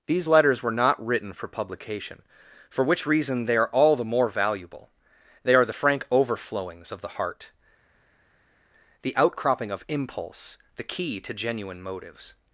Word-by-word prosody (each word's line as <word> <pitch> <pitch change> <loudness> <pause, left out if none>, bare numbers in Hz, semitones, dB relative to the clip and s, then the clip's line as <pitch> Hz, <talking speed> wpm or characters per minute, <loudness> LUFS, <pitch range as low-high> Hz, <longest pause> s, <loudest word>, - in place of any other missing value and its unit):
These 175 -2 0
letters 145 -6 +6
were 115 - 0
not 120 0 +2
written 110 -5 -2
for - - -10
publication, 105 -2 -8 0.5
for 130 - 0
which 165 +2 +1
reason 140 -6 +1
they 115 -1 +2
are 115 - +3
all 150 +5 +6
the 120 - -4
more 120 +1 +2
valuable; 100 -3 -3 0.5
they 125 - +4
are 125 -1 +8
the - - -7
frank 140 -1 +1
overflowings 95 -9 -1
of - - -10
the - - -11
heart, - - -6 1.5
the - - -5
outcropping 105 -3 +2
of 95 -1 -8
impulse, 145 -4 -7 0.2
the - - -9
key 175 - -5
to - - -8
genuine 105 -4 -6
motives. 95 -1 -11
120 Hz, 160 wpm, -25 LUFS, 105-140 Hz, 1.5 s, are